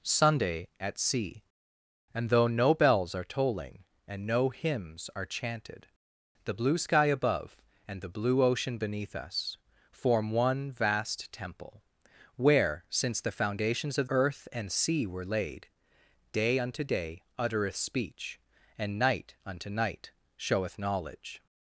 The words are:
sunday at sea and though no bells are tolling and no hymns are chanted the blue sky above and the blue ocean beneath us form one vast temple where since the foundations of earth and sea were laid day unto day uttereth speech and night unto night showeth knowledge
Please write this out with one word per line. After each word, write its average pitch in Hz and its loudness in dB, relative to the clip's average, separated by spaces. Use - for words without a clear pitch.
sunday 107 2
at 98 -4
sea - -2
and 117 -2
though 120 6
no 120 4
bells 117 4
are 92 -4
tolling 98 -4
and 101 -8
no 123 2
hymns 107 -6
are 95 -4
chanted - -8
the 104 -2
blue 131 2
sky 151 4
above 123 0
and 95 -8
the 92 -8
blue 123 2
ocean 127 2
beneath 104 -4
us - -8
form 110 2
one 131 2
vast 107 -2
temple - -10
where 120 4
since 123 -2
the 107 -2
foundations 107 -2
of 135 0
earth 135 2
and 107 -6
sea 156 0
were 90 -6
laid 95 -4
day 120 2
unto 123 -4
day 87 -4
uttereth 107 0
speech - -6
and 104 -4
night 123 0
unto 95 -8
night 107 -4
showeth 95 -2
knowledge 98 -4